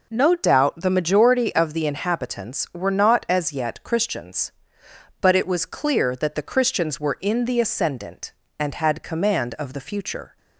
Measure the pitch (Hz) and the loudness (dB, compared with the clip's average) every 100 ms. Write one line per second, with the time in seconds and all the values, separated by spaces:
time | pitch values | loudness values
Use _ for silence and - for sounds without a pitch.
0 | _ 233 294 349 180 135 139 - 185 185 | _ 2 4 4 4 4 4 2 0 0
1 | 160 202 233 247 233 - 160 156 156 143 | 4 6 6 4 2 0 0 0 -2 -2
2 | 180 170 127 - 101 139 - 175 190 190 | -2 -2 -4 -8 -8 -8 -8 -4 -2 2
3 | 214 240 - 185 160 139 120 - - 233 | 4 4 2 0 0 -4 -6 -6 -4 -2
4 | - - 85 - - _ _ _ - - | -2 -6 -8 -8 -8 _ _ _ -20 -20
5 | - _ 185 185 180 180 - - 294 269 | -20 _ 2 4 2 -2 -4 -4 0 2
6 | 131 127 151 - - 262 247 - 156 - | 0 0 -2 -4 -2 0 0 0 -4 -2
7 | 147 - 196 233 240 240 226 - 170 131 | -4 -2 -2 -2 0 0 0 -2 -2 -2
8 | 95 87 - _ _ - 147 - 156 143 | -10 -12 -16 _ _ -6 -6 0 0 0
9 | - 165 202 170 120 - 131 139 - 202 | -4 -2 0 0 -2 -6 -8 -8 -6 -6
10 | - 82 69 _ _ | -6 -10 -10 _ _